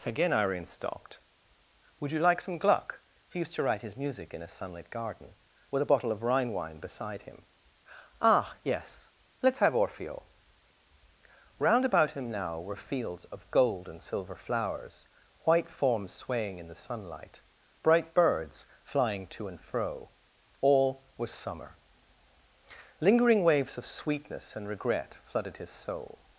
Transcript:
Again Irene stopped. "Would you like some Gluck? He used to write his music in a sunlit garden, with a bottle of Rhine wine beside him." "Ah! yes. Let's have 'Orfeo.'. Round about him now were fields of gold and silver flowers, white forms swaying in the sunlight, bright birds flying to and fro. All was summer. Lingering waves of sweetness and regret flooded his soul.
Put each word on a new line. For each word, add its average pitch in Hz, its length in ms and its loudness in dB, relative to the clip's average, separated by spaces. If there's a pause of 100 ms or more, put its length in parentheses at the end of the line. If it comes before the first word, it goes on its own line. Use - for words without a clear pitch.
Again 143 280 0
Irene 95 320 0
stopped. - 540 -10 (800)
"Would 143 120 -4
you 156 80 -2
like 175 220 2
some 180 160 -6
Gluck? - 440 0 (300)
He 180 80 -6
used 165 160 -4
to 151 80 0
write 113 200 0
his 101 120 -8
music 117 380 -6
in 82 80 -8
a 85 60 -10
sunlit 87 420 -10
garden, 113 460 -8 (340)
with 139 140 0
a 139 80 2
bottle 123 200 4
of 104 120 -2
Rhine 123 300 0
wine 80 260 -6
beside 104 440 -10
him." - 220 -16 (720)
"Ah! 190 440 4
yes. - 480 -4 (320)
Let's 254 160 4
have 165 160 4
'Orfeo.'. 92 480 -2 (1400)
Round 214 260 4
about 175 260 4
him 127 200 -6
now 90 280 -2
were 98 280 -8
fields 107 380 -4
of - 260 -14
gold 107 360 2
and 85 140 -12
silver 95 360 -6
flowers, 92 720 -4 (340)
white 165 280 4
forms 110 460 0
swaying 107 460 -4
in 85 80 -10
the 82 80 -12
sunlight, 92 680 -10 (400)
bright 165 320 4
birds 90 520 2 (160)
flying 107 460 0
to 104 200 -8
and 87 120 -8
fro. 85 520 -4 (500)
All 135 560 4
was 120 140 -4
summer. - 440 -8 (1300)
Lingering 226 420 6
waves 147 340 4
of - 80 -10
sweetness - 680 -6
and 104 100 -8
regret 101 580 -2
flooded 101 340 -4
his 87 120 -10
soul. - 520 -10 (160)